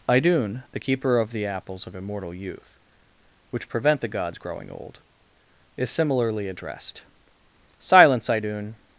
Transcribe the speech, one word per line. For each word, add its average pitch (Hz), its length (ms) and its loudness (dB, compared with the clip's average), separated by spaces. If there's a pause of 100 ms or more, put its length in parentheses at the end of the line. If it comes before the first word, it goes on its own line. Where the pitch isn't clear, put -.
Idun, 127 540 2 (100)
the - 60 -6
keeper 131 400 0
of 113 120 0
the 107 140 -4
apples 95 400 -8
of 92 100 -14
immortal 95 380 -8
youth, 92 420 -10 (760)
which - 180 -6
prevent 131 320 2
the 117 80 -4
gods 95 300 -4
growing 87 340 -10
old, - 260 -14 (800)
is 127 140 -4
similarly 120 580 0
addressed: - 540 -10 (800)
Silence, 151 500 6
Idun! 107 460 -2 (240)